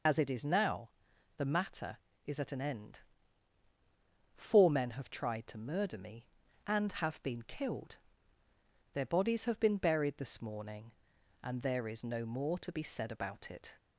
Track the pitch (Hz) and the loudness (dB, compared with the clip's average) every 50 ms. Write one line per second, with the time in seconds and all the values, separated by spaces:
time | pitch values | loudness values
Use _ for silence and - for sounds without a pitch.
0 | _ 156 143 151 147 135 131 113 139 147 165 202 220 156 92 95 113 - _ _ | _ 6 4 4 2 2 0 -4 0 0 2 2 2 0 -2 -4 -8 -14 _ _
1 | _ _ _ _ _ _ _ - 143 135 147 170 190 - - - - 85 - - | _ _ _ _ _ _ _ -2 -2 0 0 0 -2 -2 -6 -8 -8 -8 -10 -12
2 | _ _ _ _ _ - 143 143 139 - 143 131 135 147 131 107 104 107 - - | _ _ _ _ _ -8 -4 -4 -4 -4 -4 -4 -2 -4 -4 -6 -8 -12 -16 -16
3 | - _ - _ _ _ _ _ _ _ _ _ _ _ _ _ _ _ _ _ | -18 _ -20 _ _ _ _ _ _ _ _ _ _ _ _ _ _ _ _ _
4 | _ _ _ _ _ _ _ - - - - 214 190 165 147 139 123 120 110 127 | _ _ _ _ _ _ _ -20 -4 8 10 10 10 10 8 4 2 0 -4 -8
5 | - - - - 151 123 113 113 113 - - 107 110 127 156 190 208 190 - 95 | -8 -8 -6 -2 0 0 0 -2 -4 -8 -10 -8 -6 -4 -2 -2 -2 -2 -4 -8
6 | 95 98 104 117 - _ _ - _ _ _ _ _ - 214 208 208 202 - - | -10 -12 -12 -14 -16 _ _ -20 _ _ _ _ _ -2 0 0 0 0 -2 -2
7 | 170 160 - - - 139 120 117 113 - - - 285 247 151 107 - - - - | -2 -2 -4 -4 -6 -4 -4 -4 -8 -10 -6 -4 -4 -2 -2 -4 -6 -12 -18 -18
8 | _ - _ _ _ _ _ _ _ _ _ _ _ _ _ _ _ _ _ 139 | _ -20 _ _ _ _ _ _ _ _ _ _ _ _ _ _ _ _ _ -4
9 | 135 - 170 175 196 233 233 226 - 247 220 - - 214 208 190 - 165 160 156 | -2 2 2 2 4 4 0 2 0 -2 0 4 4 4 4 4 2 2 4 4
10 | 147 143 143 - 135 - - - 117 110 107 104 107 107 107 107 110 117 - _ | 2 0 0 -2 -2 -2 -2 -2 -4 -6 -6 -6 -6 -8 -10 -10 -12 -16 -20 _
11 | _ _ _ _ _ _ _ _ - 131 127 123 123 135 127 127 113 110 113 - | _ _ _ _ _ _ _ _ -6 -4 -4 0 0 0 0 0 0 -2 -4 -4
12 | - 117 120 117 117 113 117 131 139 151 175 175 - - - 156 151 - - - | -2 -2 -2 -2 -2 -2 -4 -2 0 -2 -2 -2 -4 -6 -6 -4 -2 -2 -2 -2
13 | 113 113 110 - 101 98 101 - - - 92 - - - - - _ _ _ | -2 -4 -4 -6 -6 -8 -6 -10 -12 -12 -12 -10 -12 -14 -16 -16 _ _ _